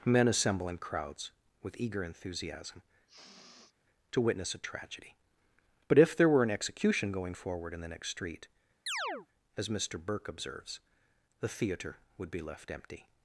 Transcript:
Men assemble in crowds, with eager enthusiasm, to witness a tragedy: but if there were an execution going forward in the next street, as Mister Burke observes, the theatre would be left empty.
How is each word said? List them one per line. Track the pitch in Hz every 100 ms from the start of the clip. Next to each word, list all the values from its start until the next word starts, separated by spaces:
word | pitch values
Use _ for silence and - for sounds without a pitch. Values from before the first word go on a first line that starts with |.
Men | 127 123 120
assemble | 107 113 95 87
in | 87
crowds, | - 85 73 73 - _ _ _
with | 98 -
eager | 120 101
enthusiasm, | 85 - 95 87 82 76 - - _ _ _ - - - - - - _ _ _ _
to | -
witness | 117 95 87
a | 90
tragedy: | - 73 - - - _ _ _ _ _ _ _ _
but | 139
if | 160 -
there | 165
were | 143
an | 117
execution | 104 - - 208 - 101
going | 95 90
forward | 90 95 87 85
in | 85
the | 82
next | 82 -
street, | - 90 82 - _ _ _ - 906 554 285 - _ _
as | - 107
Mister | 107 - 85
Burke | 87 104 -
observes, | 80 67 - - - _ _ _ _ _ _
the | 117
theatre | - 113 87 78 - _ -
would | 87
be | 90
left | 78 73 -
empty. | 73 - - - _